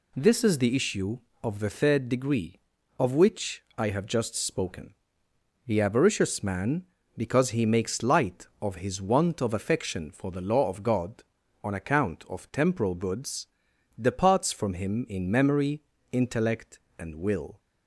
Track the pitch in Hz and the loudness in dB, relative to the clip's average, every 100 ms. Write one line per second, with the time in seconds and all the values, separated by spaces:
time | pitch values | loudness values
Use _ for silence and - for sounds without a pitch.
0 | _ - 165 233 220 147 123 131 - 98 | _ 2 4 6 2 4 2 2 -2 -2
1 | 95 117 _ _ 120 101 104 - 147 143 | -4 -4 _ _ -6 -4 -6 0 2 2
2 | 123 127 135 139 85 - _ _ _ - | 0 -4 0 -2 -4 -14 _ _ _ -2
3 | 131 139 202 - - - _ - 110 101 | 0 6 4 4 -10 -10 _ -4 -2 -2
4 | 95 113 110 - - - 90 - - _ | 0 -2 -2 -6 -6 -4 -6 -6 -18 _
5 | _ _ _ _ _ _ - 107 101 113 | _ _ _ _ _ _ -2 0 2 4
6 | 196 - 175 - 101 92 101 165 - _ | 4 4 -2 0 -4 -2 -2 -2 -6 _
7 | _ - 113 123 127 113 110 113 113 - | _ -10 0 2 2 2 2 2 0 -2
8 | 113 165 104 - - _ 104 87 98 95 | 2 2 2 -6 -20 _ -8 -6 -8 -6
9 | 95 127 170 156 120 107 - 160 - 95 | 0 2 2 0 -2 -2 -2 -2 -2 -8
10 | 76 - 95 90 92 123 117 98 107 104 | -10 -10 -10 -6 0 0 0 -2 0 0
11 | 87 - _ _ _ _ 104 98 - 147 | -2 -12 _ _ _ _ -6 -6 0 0
12 | 110 - - 92 - - 170 180 101 87 | 0 -4 -12 -12 -8 0 0 2 -2 -2
13 | 92 101 139 - - _ _ _ _ - | -4 -4 -6 -12 -14 _ _ _ _ -2
14 | 120 - 185 190 - - 104 90 95 107 | -2 4 4 4 0 -4 -4 -2 -2 -4
15 | 127 95 90 117 139 143 143 147 _ _ | -4 -4 0 2 4 2 0 -4 _ _
16 | _ 127 123 120 113 113 - - _ - | _ -2 0 0 0 -2 -8 -20 _ -14
17 | 82 78 95 95 69 107 _ _ | -12 -6 -2 -2 -4 -14 _ _